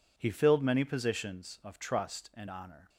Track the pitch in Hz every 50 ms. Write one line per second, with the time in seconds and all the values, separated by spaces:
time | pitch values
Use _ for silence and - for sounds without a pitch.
0 | _ _ _ _ - 117 98 - 151 151 151 147 139 127 127 131 135 131 143 131
1 | 117 117 107 - - 104 95 90 90 - - - - 104 - - - - 127 107
2 | 98 92 - - - - _ 113 104 95 92 92 92 92 78 76 90 _ _